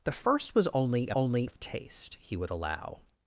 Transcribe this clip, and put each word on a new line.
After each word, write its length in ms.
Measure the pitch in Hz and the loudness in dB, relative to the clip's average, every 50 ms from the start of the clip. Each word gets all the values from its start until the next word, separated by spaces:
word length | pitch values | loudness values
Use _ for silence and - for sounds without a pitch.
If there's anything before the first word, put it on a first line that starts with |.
| _ | _
The 80 | - | -4
first 440 | - - - 247 277 294 - - - | -4 2 2 4 4 4 0 2 2
was 120 | 233 180 - - | 4 4 4 2
only 340 | 131 131 123 120 123 123 | 2 2 2 2 0 0
a 80 | 123 107 | 0 0
only 340 | 131 131 127 120 120 120 | 2 2 2 2 0 0
of 140 | - - - | -2 -6 -12
taste, 580 | - - - - - - - - - - - - | -12 -8 -8 -10 -8 -6 -6 -6 -6 -6 -10 -16
he 160 | - - 104 | -8 -6 -4
would 160 | 90 90 85 | -4 -2 -4
allow. 500 | 87 85 80 76 78 - - - - - - _ _ _ _ | -4 -4 -2 -4 -4 -4 -6 -12 -12 -14 -18 _ _ _ _